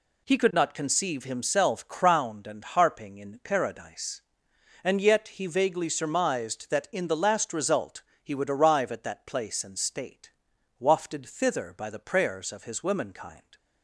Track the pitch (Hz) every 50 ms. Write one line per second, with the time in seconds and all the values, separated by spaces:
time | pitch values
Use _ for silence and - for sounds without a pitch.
0 | _ _ _ _ _ - 269 247 254 208 170 170 147 - - - 139 131 - -
1 | 196 190 156 131 - 135 127 123 117 - - 202 185 147 113 - - _ - -
2 | 180 180 170 156 135 117 107 104 98 110 107 104 104 - - 190 175 151 - -
3 | 113 98 98 101 101 101 104 247 _ - 202 190 147 107 90 - - 85 - -
4 | - - - - _ _ _ _ _ _ _ _ _ _ _ - - 185 190 202
5 | 190 208 214 214 - - - - 190 180 147 185 196 190 165 180 170 156 - -
6 | 165 156 156 175 180 156 131 123 113 110 - _ - _ 156 143 - _ - 190
7 | 180 156 160 156 180 208 220 208 - - - 160 131 135 156 127 87 71 _ -
8 | _ _ _ _ _ - 143 131 135 131 139 135 156 160 156 143 127 - 120 110
9 | - 117 101 _ _ - - 131 113 95 - - - 98 98 - - - _ 151
10 | 131 - _ _ - - _ _ _ _ _ _ _ _ _ _ 120 139 156 -
11 | - - 156 143 123 - - - 254 254 - 143 95 87 87 - 107 107 107 -
12 | _ - - 185 180 120 95 95 95 - 107 101 - 120 113 - - 180 202 180
13 | 120 101 92 - - 85 78 78 _ _ - _ _ _ _ _